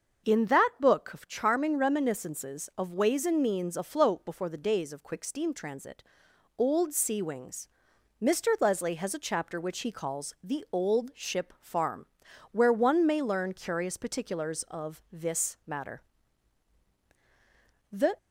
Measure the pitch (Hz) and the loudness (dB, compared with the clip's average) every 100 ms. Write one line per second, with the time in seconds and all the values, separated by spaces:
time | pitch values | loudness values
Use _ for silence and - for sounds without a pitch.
0 | _ _ - 220 214 285 480 _ 262 208 | _ _ 2 4 6 4 4 _ 4 4
1 | - - - - 214 240 311 294 269 294 | 0 -18 -14 -2 0 2 0 2 2 2
2 | 262 202 170 151 135 143 - - 185 175 | 2 0 -4 -8 -8 -10 -10 -6 -6 2
3 | 208 269 330 330 247 190 175 175 170 294 | 2 2 2 2 2 0 -2 -4 -4 4
4 | 277 175 - - 175 156 185 208 147 147 | 4 4 -6 -6 -6 -4 0 0 -2 -10
5 | - 160 - - 330 - 151 139 - - | -10 -10 -8 -4 -4 -4 -10 -10 -14 -18
6 | _ _ _ _ _ - 247 320 330 - | _ _ _ _ _ 0 2 4 2 0
7 | - 214 160 131 127 - - _ _ _ | -2 -2 -4 -6 -10 -14 -16 _ _ _
8 | _ _ 233 - - 453 220 190 170 165 | _ _ 2 2 2 2 2 2 -2 -4
9 | 190 208 - 180 - 175 175 - 247 - | -4 -6 -4 -4 -4 -6 -6 -6 -8 -6
10 | 143 139 147 - 185 285 - 180 185 226 | -6 -6 -10 -14 -6 -6 -2 -2 2 2
11 | 247 - - 180 - - - 175 156 95 | 0 -12 -6 -4 -6 -16 -6 -2 -2 -4
12 | - _ - - - 202 240 226 247 330 | -16 _ -20 -20 -8 2 4 6 4 6
13 | 320 302 254 190 185 185 - 170 180 - | 4 2 0 0 -2 -6 -4 -2 -4 -6
14 | 233 - - 175 156 160 - 165 156 160 | -6 -6 -6 -4 -4 -6 -8 -8 -8 -10
15 | _ 165 165 165 - - - 147 - - | _ -6 -4 -2 -4 -6 -8 -8 -8 -14
16 | _ _ _ _ _ _ _ _ _ _ | _ _ _ _ _ _ _ _ _ _
17 | _ _ _ _ _ _ _ _ _ 196 | _ _ _ _ _ _ _ _ _ 0
18 | 302 - _ | 0 0 _